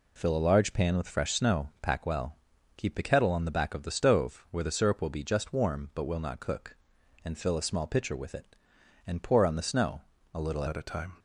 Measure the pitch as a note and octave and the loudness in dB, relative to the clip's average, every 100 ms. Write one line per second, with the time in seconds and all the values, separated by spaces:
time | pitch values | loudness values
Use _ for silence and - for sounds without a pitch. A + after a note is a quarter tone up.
0 | _ - F2 D#2+ E2 G2+ G#2 - F2 F2+ | _ -2 0 2 6 6 4 0 2 2
1 | - - D#2 - B2 E2 C#2+ _ - B1+ | 0 -4 -2 0 2 0 -2 _ -4 -2
2 | - D#2 B1+ - _ _ _ - G2 - | -2 -4 -6 -12 _ _ _ -6 -6 -4
3 | - C#3 G2 F2 E2 D#2+ D2+ - - - | 2 4 4 2 0 -2 -2 -4 -6 2
4 | C#3 G2 B1+ - - E2+ D#2+ - G#2+ G2+ | 4 4 2 -8 -8 -4 -4 2 2 2
5 | D#2+ C#2+ C#2 G#2+ - C3 G#2 C#2+ C#2+ - | -4 -6 -2 -2 0 0 0 0 -6 -6
6 | C#2+ E2 D#2 B1+ - - - - _ _ | -4 -2 -4 -6 -6 -6 -8 -20 _ _
7 | _ _ E2 D#2+ F#2 E2 - E2 D2+ C3 | _ _ -10 -4 -2 -2 -2 -4 -2 -2
8 | - C#2 C2+ - - _ _ _ - _ | -2 -8 -8 -12 -14 _ _ _ -20 _
9 | - F2 - B2 F2+ D#2 - C3 F#2+ C#2+ | -6 -6 4 6 6 2 -2 0 0 -4
10 | - _ _ E2 D#2 D2 C#2+ D#2 - D#2+ | -16 _ _ -6 -4 -2 -2 -4 -8 -8
11 | E2+ F2+ | -8 -12